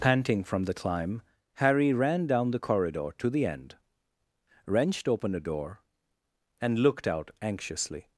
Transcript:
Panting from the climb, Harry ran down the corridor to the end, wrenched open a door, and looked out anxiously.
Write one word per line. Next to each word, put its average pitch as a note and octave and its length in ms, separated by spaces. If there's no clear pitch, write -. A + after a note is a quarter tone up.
Panting B2+ 420
from F#2+ 200
the F#2 100
climb, F2+ 480
Harry C#3 400
ran D3+ 320
down B2 240
the A#2+ 80
corridor E2+ 600
to A#2+ 120
the C3+ 160
end, C2+ 300
wrenched C3+ 440
open G#2 260
a E2+ 60
door, D2+ 400
and A#2+ 180
looked C3+ 260
out D#2+ 260
anxiously. F#2 680